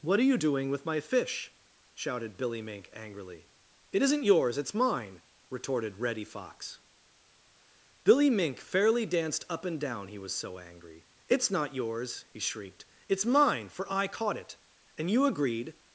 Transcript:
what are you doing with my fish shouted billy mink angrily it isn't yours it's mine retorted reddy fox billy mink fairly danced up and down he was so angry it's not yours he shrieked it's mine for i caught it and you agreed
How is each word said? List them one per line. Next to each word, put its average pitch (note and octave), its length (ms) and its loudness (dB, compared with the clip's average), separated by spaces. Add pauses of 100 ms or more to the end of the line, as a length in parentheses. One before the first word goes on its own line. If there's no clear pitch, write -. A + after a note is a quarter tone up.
what F#3 180 2
are C4 100 6
you C4 80 4
doing C#3+ 340 0
with C3+ 160 -2
my D#3 160 -2
fish - 520 -2 (400)
shouted A2+ 440 -6
billy A#2 240 -2
mink G#2+ 320 -10
angrily G2 560 -12 (420)
it G#3 120 4
isn't C#4+ 220 2
yours C#3+ 340 6
it's C#3+ 160 -6
mine C3+ 480 0 (260)
retorted A#2 480 -4
reddy A2+ 280 -4
fox - 540 -14 (1300)
billy C#4+ 240 8
mink F3+ 300 2
fairly A3 480 2
danced D#3+ 420 -2
up E3 160 -6
and E3 160 -4
down A2+ 280 -6
he G#2 100 -10
was F#2+ 160 -8
so F#2 240 -8
angry E2+ 480 -18 (220)
it's - 200 2
not D3 260 -2
yours A#2+ 560 -4
he - 80 -16
shrieked G2+ 460 -8 (240)
it's F#3+ 160 0
mine A3 460 2
for - 200 -8
i G3 160 0
caught G3 300 -2
it - 200 -12 (400)
and E3 120 -2
you B3 140 4
agreed C#3 520 0 (180)